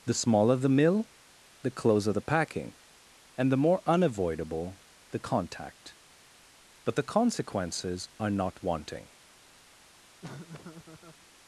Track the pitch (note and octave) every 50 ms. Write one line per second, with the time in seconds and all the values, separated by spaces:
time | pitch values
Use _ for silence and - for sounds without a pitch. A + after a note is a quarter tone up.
0 | - - A#2 - - A#2+ A2+ G#2 G#2 A#2 C3 B2+ C3 C#3 C3 C#3 D3+ E3 F#3+ G#3+
1 | A3+ - - - - - - - - - - - - - - - - A#2 G#2+ G#2
2 | G2+ G#2+ F#2+ G2+ - - D3 E3 D#3 - - - C2+ A#1 - - - - - -
3 | - - - - - - - - B2+ C3 C3 C3 C#3+ E3 F#3 - - D#3 E3 F3
4 | F#3 D3+ A2+ G#2 F#2 E2+ D#2+ D#2 E2 D#2 D#2+ D#2+ E2+ F#2 F#2+ - - - - -
5 | - - - A2 - - C#3 A2 F2 E2 - - D#2 C#2 - - - - - -
6 | - - - - - - - - - - - - - - - - - B2+ - D3
7 | C#3 - - G#3 A#3+ A#3+ - - C3 - - G2+ F2+ E2+ - - - F#2 F2+ F#2
8 | - - - - A2 G#2 G2+ G2 F#2+ F#2 - - - F2+ E2+ D#2 D#2 - - A1+
9 | G1+ - - - - - - - - - - - - - - - - - - -
10 | - - - - - C#3+ C3 C#3+ E3 E3+ E3 - - F3 D#3 E3+ - D#3+ D#3+ -
11 | - E3 D#3 - - - - - -